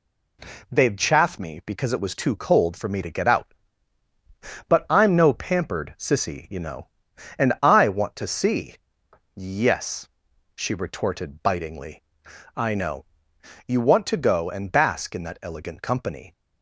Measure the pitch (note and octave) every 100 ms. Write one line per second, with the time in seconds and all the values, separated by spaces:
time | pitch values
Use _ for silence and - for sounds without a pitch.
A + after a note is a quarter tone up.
0 | _ _ _ _ - - - B2 B2+ G2+
1 | - D3+ E3+ - E2+ D#2 - G2+ B2 A2
2 | F#2+ - - G#2+ - E3 F2 E2+ G#2 G2
3 | E2+ - F#2 A2 - _ _ _ _ _
4 | _ _ _ - - - - E3 - E3+
5 | G#3+ E3+ D#3+ - - F3+ E3 E2+ D2 -
6 | - C#3+ - C#2+ D#2 F#2+ D#2+ B1+ - _
7 | _ - - - C3 - D3 G#3 B2 G2
8 | G2+ - G#2 - G#3 F3+ D2 - _ _
9 | _ _ _ - F#2 G2 A#2+ - - -
10 | - _ _ _ _ - - F#2+ F2+ -
11 | G#2 F2+ D#2+ D2 - F2+ D#2+ D#2 D2+ D2+
12 | _ _ - - - - A#2 G#2 E2+ C#2
13 | _ _ _ _ - - - B2 A#2 G3+
14 | - G3 B2+ F2+ E2+ F#2 G2 C#3+ D3+ -
15 | - F2+ E2+ - F2+ D#2+ E2+ D2 - B2+
16 | G#2+ C#2 - _ _ _